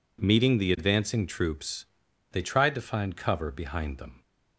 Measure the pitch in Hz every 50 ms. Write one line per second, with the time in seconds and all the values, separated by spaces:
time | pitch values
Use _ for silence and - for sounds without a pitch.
0 | _ _ _ - - 95 107 113 120 131 127 107 98 92 90 82 82 98 101 107
1 | 104 - - 113 98 85 - - 90 80 76 76 - - - - - _ _ _
2 | _ _ _ _ _ _ - 95 90 - - 135 139 151 131 123 - - - 107
3 | 101 98 87 - - - 98 85 80 76 71 - 82 71 - 85 78 73 65 -
4 | 67 64 62 - _ _ _ _ _ _ _